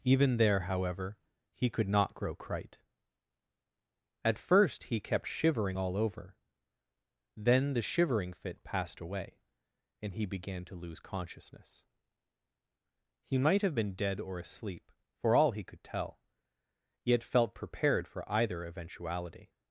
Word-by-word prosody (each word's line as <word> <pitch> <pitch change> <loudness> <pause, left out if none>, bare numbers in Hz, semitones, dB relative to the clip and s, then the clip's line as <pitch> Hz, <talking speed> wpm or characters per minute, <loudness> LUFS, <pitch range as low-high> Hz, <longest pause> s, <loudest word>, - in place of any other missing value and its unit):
Even 130 -1 +5
there, 105 -4 +5
however, 95 +2 -3 0.3
he 125 - 0
could 110 -2 0
not 100 0 +3
grow - - -4
crite. - - -7 1.4
At 115 -1 +2
first 195 +2 +5
he 115 - -1
kept - - -1
shivering 110 -12 +1
all 95 0 -1
over. 110 -1 -3 1.0
Then 130 +6 +4
the 120 -3 +1
shivering 110 - +2
fit - - -9
passed - - -4
away, 95 +2 -7 0.6
and 105 -3 -5
he 110 +2 -2
began 95 -1 -6
to 95 - -12
lose 85 -2 -10
consciousness. 90 -3 -10 1.4
He 130 - -1
might 180 +10 +5
have 185 -9 +1
been 105 -4 0
dead 100 +1 -1
or 95 -3 -6
asleep, 90 +1 -9 0.2
for 115 0 +3
all 155 -3 +7
he 105 -1 -6
could - - -18
tell, - - -5 0.9
yet 120 -1 +4
felt 115 -4 +3
prepared - - +1
for - - -9
either 105 -6 +1
eventuality. 85 0 -7
105 Hz, 135 wpm, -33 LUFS, 95-120 Hz, 1.4 s, all